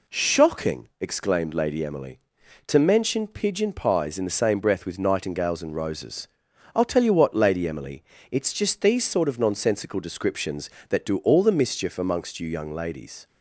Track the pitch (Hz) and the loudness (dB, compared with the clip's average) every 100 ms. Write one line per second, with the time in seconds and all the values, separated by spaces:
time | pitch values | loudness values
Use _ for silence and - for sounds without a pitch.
0 | _ - - - 320 - 101 65 58 _ | _ -4 0 6 6 4 -4 -4 -12 _
1 | 95 - 101 90 80 80 78 76 76 71 | -8 -4 0 2 2 0 0 -2 -4 -6
2 | 67 65 _ _ _ - - 147 160 220 | -10 -14 _ _ _ -20 2 4 6 4
3 | 220 226 214 - 208 190 214 - 113 90 | 2 -4 -6 -4 -4 -2 -4 -2 0 0
4 | 76 85 92 - 113 101 104 95 95 90 | -2 -4 -4 0 0 2 2 0 -2 -2
5 | 95 95 95 87 87 85 82 78 80 78 | 0 0 -2 -2 -2 -2 -6 -6 -6 -6
6 | 62 - - _ _ _ - - 240 254 | -10 -14 -16 _ _ _ -4 0 2 4
7 | 240 180 147 107 104 92 85 78 69 69 | 4 6 4 6 4 2 -2 -4 -8 -12
8 | _ - - 135 - - 202 - 202 247 | _ -20 -6 -4 -4 -4 -4 2 2 2
9 | - 190 156 117 113 101 113 104 - 98 | 0 0 0 2 0 2 0 -2 -4 -6
10 | 85 - 104 - - 73 - - - 95 | -6 -2 -4 -2 -6 -6 -10 -18 -4 -4
11 | - 98 - 156 214 175 123 - 92 - | 0 0 4 4 4 2 0 -2 -6 -4
12 | 92 87 - - 82 80 76 78 82 71 | -2 -2 -4 -8 -6 -6 -6 -6 -6 -8
13 | 57 - - _ | -14 -20 -20 _